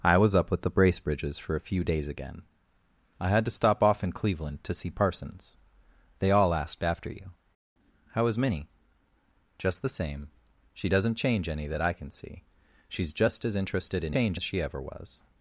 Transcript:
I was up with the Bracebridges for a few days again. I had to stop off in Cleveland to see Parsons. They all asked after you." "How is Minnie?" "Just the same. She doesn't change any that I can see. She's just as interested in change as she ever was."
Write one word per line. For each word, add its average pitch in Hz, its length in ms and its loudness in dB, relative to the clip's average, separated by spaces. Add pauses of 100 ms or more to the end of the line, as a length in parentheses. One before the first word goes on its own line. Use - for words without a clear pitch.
I 87 140 6
was 101 180 6
up 87 140 4
with 92 140 -2
the - 80 0
Bracebridges 78 680 2
for - 160 -4
a 78 120 -6
few 90 160 -2
days 78 240 0
again. 69 340 -10 (760)
I 92 100 0
had 110 160 4
to 113 60 0
stop - 320 2
off 104 200 4
in 90 100 -2
Cleveland 80 500 -4
to 90 100 -4
see - 160 -4
Parsons. - 680 -2 (600)
They 98 140 2
all 98 240 4
asked 76 280 -4
after 85 280 -2
you." 92 220 -16 (800)
"How 117 120 2
is 113 120 0
Minnie?" 110 340 -2 (880)
"Just - 240 -2
the - 120 0
same. 73 360 -6 (420)
She - 160 -4
doesn't 196 320 2
change 110 260 0
any 76 200 -4
that 76 140 -4
I 85 120 2
can 71 160 -10
see. - 360 -14 (440)
She's 80 240 -4
just - 320 0
as 110 100 -2
interested 95 480 -2
in 80 120 -4
change 117 260 0
as - 80 -6
she - 180 -4
ever 71 220 -6
was." - 400 -10 (180)